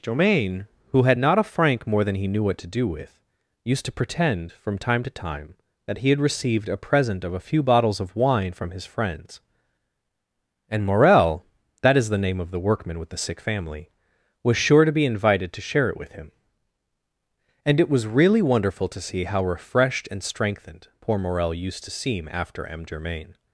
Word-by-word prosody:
Germain, 115 Hz, -, +1 dB, 0.2 s
who 130 Hz, -2 st, +4 dB
had 130 Hz, -1 st, +5 dB
not 145 Hz, -, +4 dB
a -, -, +6 dB
franc 160 Hz, -, +1 dB
more 105 Hz, -1 st, +1 dB
than 100 Hz, -1 st, -2 dB
he 95 Hz, 0 st, -4 dB
knew 105 Hz, +2 st, -1 dB
what 95 Hz, -2 st, 0 dB
to 85 Hz, -, -14 dB
do 120 Hz, +6 st, -2 dB
with, -, -, -10 dB, 0.4 s
used 130 Hz, +3 st, -1 dB
to 130 Hz, -, -6 dB
pretend, 125 Hz, -, -2 dB
from 100 Hz, +2 st, -7 dB
time 120 Hz, +2 st, 0 dB
to 135 Hz, -, -8 dB
time, 75 Hz, -, -10 dB, 0.3 s
that -, -, -6 dB
he 135 Hz, +2 st, +2 dB
had 140 Hz, 0 st, +4 dB
received 120 Hz, -7 st, -1 dB
a -, -, -2 dB
present 110 Hz, -7 st, 0 dB
of 90 Hz, -, -6 dB
a 95 Hz, -, -6 dB
few 155 Hz, +11 st, 0 dB
bottles 120 Hz, -6 st, +3 dB
of 90 Hz, -1 st, -8 dB
wine 120 Hz, -7 st, +1 dB
from 90 Hz, 0 st, -9 dB
his 95 Hz, -1 st, -11 dB
friends; -, -, -6 dB, 1.3 s
and 110 Hz, -1 st, -3 dB
Morel 100 Hz, -, +5 dB, 0.4 s
(that 130 Hz, +2 st, +6 dB
is 120 Hz, -6 st, +3 dB
the 100 Hz, -2 st, 0 dB
name 95 Hz, -1 st, -2 dB
of 85 Hz, -, -10 dB
the 90 Hz, -2 st, -5 dB
workman 90 Hz, -4 st, -2 dB
with 80 Hz, -, -11 dB
the 90 Hz, -, -14 dB
sick 85 Hz, 0 st, -5 dB
family) 85 Hz, -9 st, -6 dB, 0.5 s
was 120 Hz, -1 st, +2 dB
sure 150 Hz, +1 st, +7 dB
to 160 Hz, -, +3 dB
be 155 Hz, -1 st, +2 dB
invited 105 Hz, -7 st, +1 dB
to -, -, -11 dB
share -, -, +1 dB
it -, -, -6 dB
with -, -, -13 dB
him; -, -, -17 dB, 1.3 s
and 145 Hz, +1 st, +3 dB
it 170 Hz, -, +4 dB
was 130 Hz, -6 st, +1 dB
really 175 Hz, -, +5 dB
wonderful 100 Hz, -, +1 dB
to 100 Hz, -, -12 dB
see 90 Hz, +1 st, -5 dB
how 95 Hz, +1 st, -2 dB
refreshed 125 Hz, +9 st, 0 dB
and 100 Hz, -2 st, -9 dB
strengthened 105 Hz, -2 st, -5 dB
poor 110 Hz, -2 st, -2 dB
Morel 90 Hz, -3 st, -2 dB
used 90 Hz, +2 st, -8 dB
to -, -, -12 dB
seem 105 Hz, -, -4 dB
after -, -, -7 dB
M. 80 Hz, +1 st, -12 dB
Germain 80 Hz, 0 st, -9 dB
105 Hz, 200 wpm, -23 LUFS, 90-130 Hz, 1.3 s, sure